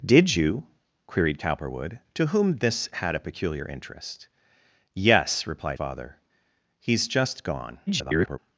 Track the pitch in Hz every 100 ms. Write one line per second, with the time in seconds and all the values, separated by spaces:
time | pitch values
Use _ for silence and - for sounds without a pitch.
0 | 92 135 185 98 78 113 - _ _ _
1 | - - 80 71 85 76 69 64 76 117
2 | _ - 156 208 202 135 120 113 - -
3 | 90 78 - - 90 76 71 67 - -
4 | - - - _ _ _ _ _ _ -
5 | 104 104 - - - 76 76 67 71 65
6 | 62 - _ _ _ _ _ _ - 117
7 | - 135 131 - - 69 58 62 - 175
8 | 73 78 - 67 _